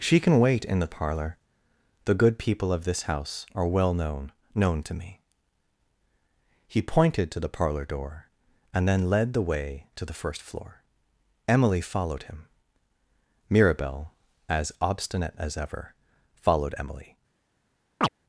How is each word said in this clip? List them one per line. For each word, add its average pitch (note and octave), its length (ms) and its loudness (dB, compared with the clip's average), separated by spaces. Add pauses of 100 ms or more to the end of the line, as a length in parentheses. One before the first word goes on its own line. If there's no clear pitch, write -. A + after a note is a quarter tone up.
"She - 180 4
can D#3+ 200 6
wait B2 260 4
in F#2+ 140 0
the E2 80 0
parlor; D#2 500 -6 (680)
the G2+ 100 4
good A2+ 240 4
people G2 340 -2
of E2+ 120 -4
this F2+ 180 -2
house D2 500 -6
are F2+ 140 -2
well F#2 260 2
known D2+ 380 -4 (240)
known F2 260 2
to E2 140 -10
me." - 260 -14 (1500)
He - 140 0
pointed D#3+ 480 2
to - 100 -8
the D#2+ 160 -6
parlor D2 300 -2
door C#2+ 400 -10 (480)
and F#2 160 4
then F#2+ 220 2
led A2 220 0
the A2+ 100 0
way D2 520 -6
to - 100 -10
the D2+ 140 -12
first - 220 -8
floor. - 400 -14 (680)
Emily A2+ 340 4
followed E2 420 -4
him. D#2 240 -16 (1000)
Mirabel, D2+ 640 4 (380)
as D#2 220 -2 (100)
obstinate F#2 560 -4
as D2+ 180 -8
ever, - 380 -10 (460)
followed D2+ 380 2
Emily. C#2+ 400 -12 (1120)